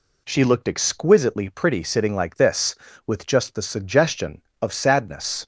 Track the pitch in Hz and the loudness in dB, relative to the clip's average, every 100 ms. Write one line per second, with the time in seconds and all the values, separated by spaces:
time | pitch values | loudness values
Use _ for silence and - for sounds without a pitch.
0 | _ _ - 151 131 123 - 85 - - | _ _ -4 0 4 2 0 -4 -6 -4
1 | 156 208 123 - 98 - 175 104 80 117 | 4 4 4 -2 -8 -2 -2 -2 -2 0
2 | 107 101 85 - 131 - - - - - | 0 -2 -4 2 2 2 -6 -8 -20 -14
3 | - 107 - 131 - - - 110 95 131 | -6 -6 0 0 0 -8 -8 -8 0 2
4 | 160 - 78 - _ _ 110 - 135 139 | 2 -2 -8 -10 _ _ -6 0 2 2
5 | 110 71 - - | 0 -12 -8 -8